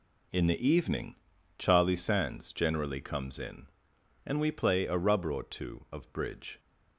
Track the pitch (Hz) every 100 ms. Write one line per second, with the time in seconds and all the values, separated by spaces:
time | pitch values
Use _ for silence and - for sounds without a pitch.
0 | _ _ _ 92 85 85 131 170 127 65
1 | 50 - _ _ _ - - 90 87 90
2 | - 104 71 55 - - 80 80 73 67
3 | - 73 67 - 60 - - _ _ _
4 | _ _ - 147 151 147 107 92 82 90
5 | 95 104 85 69 62 - 64 58 - 76
6 | - 80 65 50 - - _ _ _